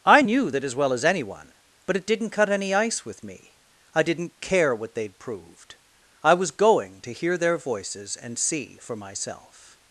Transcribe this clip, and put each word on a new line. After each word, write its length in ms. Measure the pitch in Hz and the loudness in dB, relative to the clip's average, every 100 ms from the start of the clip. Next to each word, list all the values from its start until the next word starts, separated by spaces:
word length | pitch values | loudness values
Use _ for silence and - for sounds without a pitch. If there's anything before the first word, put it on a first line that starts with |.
I 180 | - 262 | 8 8
knew 320 | 240 254 196 | 8 2 2
that 120 | 135 | -2
as 120 | 139 | -2
well 180 | 123 139 | 0 0
as 100 | 127 | 2
anyone, 500 | 151 190 104 82 73 _ _ _ - | 2 0 -4 -12 -18 _ _ _ -4
but 100 | 185 | -4
it 80 | |
didn't 240 | 196 220 214 | 0 -2 -2
cut 220 | 208 208 | 0 2
any 240 | 202 196 | 2 0
ice 280 | 190 226 - | 0 0 -4
with 200 | 113 95 | -10 -14
me, 340 | 104 92 - _ _ _ _ | -16 -18 -20 _ _ _ _
I 80 | 160 | 0
didn't 380 | 156 160 170 _ | 0 -2 -6 _
care 340 | - 185 151 | -2 2 2
what 180 | 113 110 | 0 -4
they'd 240 | - 107 - | -6 -8 -10
proved. 600 | - 101 85 87 - - _ _ _ _ | -12 -12 -12 -20 -20 -20 _ _ _ _
I 120 | 151 | 2
was 160 | 175 185 | 4 0
going 500 | - 208 180 95 95 | 2 4 4 0 -12
to 120 | - | -14
hear 240 | 113 170 180 | -6 -4 0
their 200 | 170 170 | 0 -2
voices 580 | 139 107 92 98 101 | -4 -6 -6 -12 -12
and 220 | - 120 117 | -12 -10 -4
see 400 | - 160 95 95 | -4 -4 -8 -16
for 140 | - 113 | -12 -12
myself. 840 | 98 101 - - - - - _ _ | -10 -10 -10 -12 -18 -20 -20 _ _